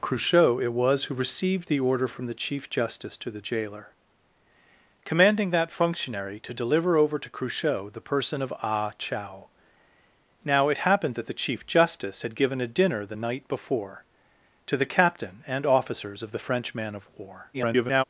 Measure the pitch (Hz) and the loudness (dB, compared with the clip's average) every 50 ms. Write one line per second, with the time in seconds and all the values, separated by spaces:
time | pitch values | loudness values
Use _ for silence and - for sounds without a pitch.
0 | - - 131 120 - - - 170 170 131 120 131 131 120 117 120 123 131 143 139 | -2 -2 -2 0 0 4 6 6 6 6 4 2 0 0 2 2 4 4 4 2
1 | - - 135 123 127 - - - 180 185 190 185 170 - 156 139 127 127 131 123 | 0 -4 -4 -2 -2 -2 0 0 0 0 0 -2 0 -2 0 2 2 2 2 2
2 | 131 123 - - 127 117 117 - - - 143 139 - - - 131 117 113 - - | 0 -4 -4 -6 -8 -8 -6 -6 -4 -4 -4 -6 -6 -4 -2 -2 -2 -2 -2 -8
3 | - 117 - - - 123 104 104 101 - 120 113 110 104 101 104 107 - _ _ | -8 -10 -10 -8 -10 -10 -10 -8 -6 -4 -4 -2 -4 -4 -8 -14 -18 -20 _ _
4 | _ _ _ _ _ _ _ _ _ _ _ _ _ _ _ _ _ _ _ _ | _ _ _ _ _ _ _ _ _ _ _ _ _ _ _ _ _ _ _ _
5 | _ - 160 165 180 208 214 208 208 180 170 165 165 160 - - 170 170 170 - | _ -2 4 6 6 6 6 2 0 0 0 0 0 -2 0 0 0 0 0 -4
6 | - 135 113 101 98 98 101 107 - - 120 117 123 117 143 165 165 180 170 156 | -6 -6 -6 -6 -6 -8 -8 -10 -10 -10 -6 -4 0 2 2 2 2 2 4 4
7 | 151 147 151 143 - - - - 131 120 - - - 156 131 98 98 104 104 113 | 4 2 0 -6 -8 -10 -8 -6 -6 -4 -4 -2 -2 -2 -2 -2 -6 -8 -12 -14
8 | - - 143 139 131 - - 139 135 131 - - - 110 110 107 107 104 - - | -6 -2 -2 0 0 -2 -2 -4 -4 -6 -6 -6 -4 -2 0 0 -2 -4 -6 -8
9 | - - 131 107 101 95 - 98 95 _ _ _ _ _ _ _ _ _ _ _ | -6 -6 -6 -6 -6 -10 -14 -18 -20 _ _ _ _ _ _ _ _ _ _ _
10 | _ _ _ _ _ _ _ _ _ 147 139 139 139 147 143 - - 180 196 196 | _ _ _ _ _ _ _ _ _ 2 4 4 4 4 2 2 4 2 2 4
11 | - 143 117 120 113 - 113 - - - 123 110 - - - 170 - - - - | 2 -2 -2 -4 -6 -6 -6 -4 -4 -4 -4 -6 -6 2 4 6 6 6 2 -6
12 | - 98 - - - 117 110 - 139 127 135 131 123 120 117 - 185 185 135 104 | -8 -8 -6 -6 -8 -8 0 0 0 0 2 -2 -4 -2 2 2 2 2 2 -2
13 | 104 101 107 107 113 117 123 139 _ _ 139 123 - - 139 117 101 95 95 - | -4 -6 -6 -6 -4 -4 -4 -6 _ _ -8 -8 -2 -2 -2 -2 -2 -6 -12 -18
14 | _ _ _ _ _ _ _ _ _ _ _ _ _ - - 123 135 - - - | _ _ _ _ _ _ _ _ _ _ _ _ _ -4 0 0 0 2 4 4
15 | 180 175 - - - 92 90 110 - - 131 139 143 147 131 131 - - 117 - | 4 4 2 -2 -12 -12 -12 -16 -8 -6 -4 -2 4 4 4 4 4 0 -8 -8
16 | - 104 101 101 113 104 110 - - - 127 123 120 - - 113 110 107 104 101 | -8 -10 -8 -10 -10 -8 -8 -8 -2 -2 -2 -2 -2 -4 -6 -6 -6 -6 -8 -10
17 | - - _ - 101 95 95 95 - - - 135 123 117 117 123 117 127 135 135 | -14 -16 _ -16 -16 -16 -16 -18 -20 -10 -4 -2 0 4 4 2 2 4 2 2
18 | 135 | 4